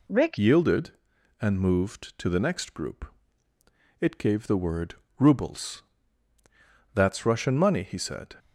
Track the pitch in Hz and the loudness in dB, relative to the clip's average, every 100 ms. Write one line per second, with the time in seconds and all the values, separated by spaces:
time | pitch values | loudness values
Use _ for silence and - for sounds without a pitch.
0 | _ 202 320 - 104 156 147 87 170 _ | _ 2 2 2 4 4 4 0 -2 _
1 | _ _ _ _ 107 95 95 90 95 - | _ _ _ _ -2 0 2 2 -2 -8
2 | - - 95 87 135 180 - - 71 - | -20 -6 -2 0 -2 -4 -10 -8 -10 -10
3 | - _ _ _ _ _ _ _ _ _ | -18 _ _ _ _ _ _ _ _ _
4 | 165 - 110 107 - 101 87 82 85 - | -4 -2 -2 -2 0 -2 0 -4 -6 -12
5 | _ _ 143 131 80 - - - _ _ | _ _ 4 4 -2 -10 -14 -16 _ _
6 | _ _ _ _ _ _ _ _ _ - | _ _ _ _ _ _ _ _ _ 0
7 | 95 - 117 117 - 131 196 131 95 92 | 0 0 -2 -2 -2 2 2 0 -4 -10
8 | - 52 - - _ | -10 -12 -14 -20 _